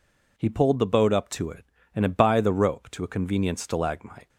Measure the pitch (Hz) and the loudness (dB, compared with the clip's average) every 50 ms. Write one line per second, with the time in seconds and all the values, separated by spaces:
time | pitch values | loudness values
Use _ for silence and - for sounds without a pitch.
0 | _ _ _ _ _ _ _ _ - 110 110 - 143 135 139 127 113 95 104 113 | _ _ _ _ _ _ _ _ -4 -4 0 0 2 2 2 0 0 0 2 2
1 | 110 104 104 98 - _ - - 87 80 78 - _ _ _ _ _ _ _ 110 | 4 4 2 0 -2 _ -8 -8 -8 -8 -8 -14 _ _ _ _ _ _ _ -2
2 | 104 95 90 - 113 110 113 113 104 104 92 95 101 95 71 - _ - - - | -2 -2 2 4 4 4 4 2 2 2 2 2 2 0 0 -6 _ -18 -10 -10
3 | 90 - - 104 92 87 101 98 98 90 82 - - - - 82 82 78 76 - | -10 -6 -4 -6 -4 -2 -2 -2 -2 -2 -4 -6 -6 -6 -4 -2 -2 -4 -4 -8
4 | - - - - - _ _ | -12 -20 -20 -20 -20 _ _